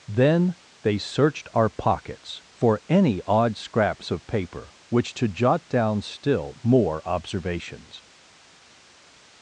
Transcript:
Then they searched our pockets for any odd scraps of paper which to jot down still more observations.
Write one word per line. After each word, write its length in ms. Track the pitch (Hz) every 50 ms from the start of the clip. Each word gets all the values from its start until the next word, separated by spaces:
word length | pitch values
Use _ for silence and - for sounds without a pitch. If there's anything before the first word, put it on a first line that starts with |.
| _
Then 480 | - 107 110 127 147 160 170 180 185 170 - - - _ _
they 140 | - 110 104
searched 520 | 98 - - - - 135 156 - - - -
our 160 | - 117 113 107
pockets 720 | - - - 113 92 78 - - - - - - - - - -
for 280 | - - 127 117 107 104 - -
any 320 | 156 196 196 143 98 87 -
odd 300 | - 101 110 117 120 104
scraps 540 | - - - - 117 107 92 82 - - -
of 160 | 101 82 -
paper 460 | - - 107 90 - - 73 - - - - - _
which 240 | 117 117 113 - -
to 140 | - 127 110
jot 400 | 90 - 117 123 156 170 - _
down 320 | - 123 113 110 107 104
still 560 | - - - - - 147 135 95 73 69 - -
more 440 | - 117 127 131 107 82 78 78 -
observations. 960 | 90 87 87 - - - 95 80 92 87 85 - - - - - - - - - _ _ _ _ - - _ - _ _ - _ - - - _ _ - _ - - _ _ _ _ - -